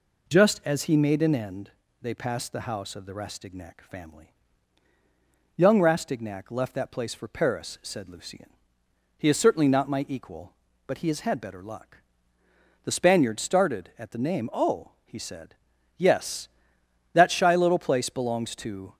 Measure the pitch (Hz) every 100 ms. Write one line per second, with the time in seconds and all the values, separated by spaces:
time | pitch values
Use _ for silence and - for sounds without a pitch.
0 | _ _ _ 175 208 - 143 143 - 151
1 | 147 147 160 139 104 92 101 _ _ _
2 | 120 110 123 120 - 120 117 107 98 104
3 | 95 98 98 - 101 92 85 - _ 95
4 | 82 78 80 _ _ _ _ _ _ _
5 | _ _ _ _ _ - 180 220 165 165
6 | - 123 113 98 - 120 131 139 117 -
7 | 117 - 113 - 151 92 - - - 110
8 | 90 85 - - - _ _ _ _ _
9 | _ _ - 143 226 160 143 135 139 139
10 | 143 131 - 80 90 _ _ _ - 131
11 | 165 151 233 165 101 92 101 107 - -
12 | _ _ _ _ _ _ _ _ - -
13 | 175 185 123 110 - 185 190 107 85 -
14 | 117 117 139 196 - 220 330 87 - _
15 | _ 113 - 85 80 _ _ _ _ _
16 | 180 117 - - - _ _ _ _ _
17 | _ 170 180 - 180 175 175 175 - 131
18 | 120 - 123 117 113 - 117 98 95